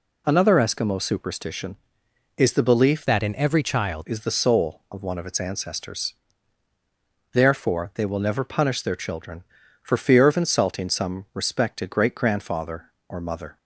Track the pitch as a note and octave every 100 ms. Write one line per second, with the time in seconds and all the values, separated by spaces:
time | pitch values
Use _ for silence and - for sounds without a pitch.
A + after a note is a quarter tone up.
0 | _ _ - D#3+ G3+ F3 A2+ - A2 G2
1 | - G2+ F#2 - E2 - F#2 G2+ _ _
2 | _ _ _ - C3 - B2 A#2 C3+ D3+
3 | - A2 G#2 G#2 D3 D#3+ - B2+ G2+ D#2+
4 | - A2 - - B2+ A2+ D#2+ - _ G2
5 | G2 F2+ F2+ - F#2 G2 - - - F#2+
6 | - _ _ _ _ _ _ _ _ _
7 | _ _ _ B2 C3 - A2+ E2+ F2 -
8 | G#2 G2+ G2+ G#2+ B2+ - C#3+ A#2+ - F2+
9 | - E2 - E2+ _ _ _ _ - A#2+
10 | - B2+ C#3 D#3+ E3+ - F#2+ - F#2 -
11 | F#2 F#2 G2 G2+ - - A2+ - F#2+ -
12 | A2+ - A#2 G#2 - E2+ D#2+ E2 - _
13 | _ F2+ E2+ E2 D#2+ _